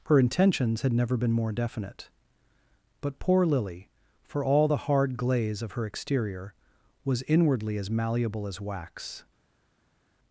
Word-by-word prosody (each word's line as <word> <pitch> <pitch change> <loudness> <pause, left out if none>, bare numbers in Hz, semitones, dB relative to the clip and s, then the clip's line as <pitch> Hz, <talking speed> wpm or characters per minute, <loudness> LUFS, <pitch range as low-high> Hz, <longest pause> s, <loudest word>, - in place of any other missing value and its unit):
Her 150 -3 +6
intentions 130 - +3
had 135 -3 +1
never 120 +1 +2
been 120 -1 +1
more 115 -1 +1
definite; 115 -3 -6 0.9
but 145 -1 -5
poor 185 0 +4
Lily, 100 - -2 0.3
for 145 - -3
all 145 +3 +5
the 150 -1 0
hard 135 -3 +2
glaze 120 -4 0
of 115 - -7
her 115 - -3
exterior, 105 -4 -4 0.5
was 130 -2 -1
inwardly 135 -10 +3
as 100 0 -5
malleable 115 -2 -1
as 100 0 -8
wax. 100 -4 -9
120 Hz, 140 wpm, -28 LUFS, 105-135 Hz, 0.9 s, Her